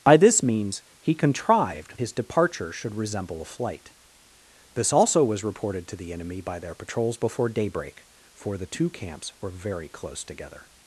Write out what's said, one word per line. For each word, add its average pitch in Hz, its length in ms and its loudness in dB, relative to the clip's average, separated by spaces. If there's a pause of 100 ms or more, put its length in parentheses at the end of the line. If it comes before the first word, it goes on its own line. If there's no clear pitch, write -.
By 147 140 10
this 214 240 8
means 107 400 0 (180)
he - 140 0
contrived 147 840 2
his 120 140 -4
departure 101 600 0
should 107 220 -8
resemble 98 480 -6
a - 20 -8
flight. - 480 -8 (800)
This 117 200 0
also 170 300 6
was 107 220 2
reported 95 420 -4
to 101 100 -12
the 87 160 -10
enemy 87 280 -8
by 87 180 -8
their 87 160 -12
patrols 117 420 -4
before 120 320 0
daybreak; 101 580 -4 (260)
for 101 240 -6
the 92 100 -8
two 165 220 -2
camps - 520 -10
were 98 100 -8
very 90 380 -8
close - 340 -12
together. - 460 -16 (180)